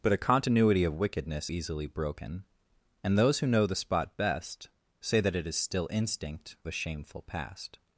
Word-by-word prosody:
But 110 - +4
a - - +4
continuity 115 -7 +5
of 85 -3 0
wickedness 80 -6 -3
easily 80 -3 -5
broken, 80 +4 -7 0.6
and 100 -1 +2
those 130 +7 +5
who 145 - 0
know 110 -4 +5
the 95 -2 -2
spot - - -2
best - - -3 0.3
say 110 - +2
that 100 -3 0
it 85 -2 -3
is 80 - -4
still 90 -3 0
instinct 110 -8 -4
a - - -6
shameful 75 -3 -6
past. - - -10
95 Hz, 175 wpm, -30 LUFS, 80-110 Hz, 0.6 s, continuity